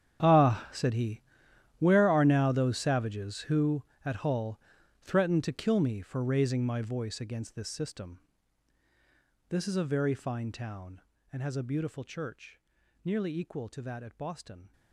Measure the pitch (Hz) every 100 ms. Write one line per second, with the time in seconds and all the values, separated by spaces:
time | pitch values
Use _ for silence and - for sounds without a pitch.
0 | _ _ 165 160 139 110 - - 135 117
1 | 113 110 _ _ _ _ _ _ 165 196
2 | 202 156 147 139 135 131 127 113 147 131
3 | 113 104 101 101 - 151 151 147 - _
4 | 143 117 156 123 110 110 _ _ _ _
5 | - 190 180 170 156 - - 220 139 104
6 | 90 131 123 135 135 127 123 117 110 123
7 | 113 - 110 117 110 - 107 - 151 -
8 | 92 87 _ _ _ _ _ _ _ _
9 | _ _ _ _ _ 175 190 190 151 139
10 | 143 131 135 120 117 104 117 101 92 92
11 | _ _ _ 131 139 135 123 147 156 -
12 | 127 - 147 - - - _ _ _ _
13 | 170 214 185 156 175 156 113 - 127 120
14 | 117 _ 147 165 - 90 92 _ _